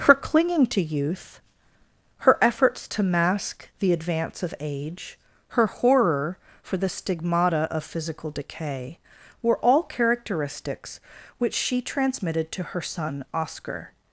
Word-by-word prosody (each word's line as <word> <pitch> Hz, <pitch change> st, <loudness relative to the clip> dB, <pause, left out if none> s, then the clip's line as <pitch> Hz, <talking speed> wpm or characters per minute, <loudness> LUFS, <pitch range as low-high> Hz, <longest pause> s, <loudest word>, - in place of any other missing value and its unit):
Her 280 Hz, -, +11 dB
clinging 320 Hz, +1 st, +3 dB
to 210 Hz, -4 st, +1 dB
youth, 155 Hz, +1 st, -4 dB, 0.8 s
her -, -, +7 dB
efforts 255 Hz, +2 st, +4 dB
to 210 Hz, -, -2 dB
mask 180 Hz, +1 st, +1 dB
the 190 Hz, -2 st, +3 dB
advance 165 Hz, 0 st, -2 dB
of 175 Hz, -, -3 dB
age, 150 Hz, +4 st, -7 dB, 0.3 s
her 230 Hz, -3 st, +4 dB
horror 185 Hz, -, +3 dB, 0.2 s
for 190 Hz, -, -4 dB
the 190 Hz, +1 st, 0 dB
stigmata 170 Hz, -3 st, 0 dB
of 155 Hz, -1 st, -3 dB
physical 160 Hz, -1 st, -6 dB
decay 145 Hz, -1 st, -7 dB, 0.4 s
were 230 Hz, 0 st, +3 dB
all 265 Hz, +7 st, +5 dB
characteristics 230 Hz, -, -2 dB, 0.4 s
which 240 Hz, -1 st, 0 dB
she 250 Hz, 0 st, +1 dB
transmitted 195 Hz, -, -1 dB
to 180 Hz, -, -3 dB
her 180 Hz, +1 st, -5 dB
son 155 Hz, -5 st, -5 dB
Oscar. 160 Hz, -1 st, -5 dB
175 Hz, 125 wpm, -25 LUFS, 160-235 Hz, 0.8 s, Her